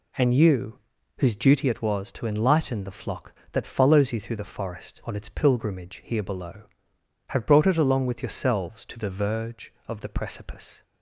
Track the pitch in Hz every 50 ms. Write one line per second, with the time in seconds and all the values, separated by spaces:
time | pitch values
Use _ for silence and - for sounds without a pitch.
0 | _ _ _ - 127 120 123 135 160 165 143 117 110 113 - _ _ _ _ _
1 | _ _ _ - 143 123 104 - - 175 160 - - 131 113 - 117 107 104 98
2 | 98 - - - 120 110 104 107 113 127 147 160 151 - 127 104 95 95 - -
3 | - 104 92 - _ - _ _ _ - - 131 120 - - - 131 139 156 151
4 | 139 - 120 107 - - 117 104 104 - - - 101 92 90 - - - _ -
5 | - - 104 104 - - _ - 147 143 131 117 - 107 95 92 87 87 - -
6 | - - 120 110 98 101 98 92 90 85 - 104 - _ _ _ _ _ _ _
7 | _ _ _ _ _ - - 127 - - 143 151 147 190 175 165 151 131 131 135
8 | 131 127 120 - - 117 - - - 131 113 101 90 82 - - - - - 117
9 | 110 98 92 98 104 104 110 113 113 117 117 - - - _ _ _ - 117 104
10 | - 104 _ - 110 101 - - - - - - - - - - _ _ _ _